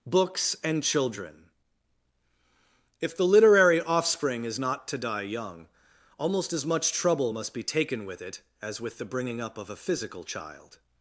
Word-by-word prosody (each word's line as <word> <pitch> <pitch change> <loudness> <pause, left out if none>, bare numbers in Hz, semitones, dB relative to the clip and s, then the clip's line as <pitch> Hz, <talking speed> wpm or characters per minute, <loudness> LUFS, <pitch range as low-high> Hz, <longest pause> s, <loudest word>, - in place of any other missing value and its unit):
Books 185 +1 +2
and 160 -1 0
Children 100 - -2 1.5
If - - -4
the 185 - 0
literary 195 -3 +8
offspring 165 -7 0
is 115 +2 -5
not 130 -1 -4
to 140 - -4
die 110 -5 -4
young, 100 -6 -9 0.5
almost 170 +3 -2
as 155 -3 -3
much 165 0 +1
trouble 165 -10 +1
must 110 -1 -7
be 115 - -8
taken 135 -8 -2
with 95 - -12
it - - -12 0.2
as 105 0 -8
with 115 0 -9
the - - -7
bringing 125 -2 -5
up 110 -1 -9
of 105 -1 -11
a - - -10
physical - - -5
child. - - -12
135 Hz, 165 wpm, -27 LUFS, 110-165 Hz, 1.5 s, literary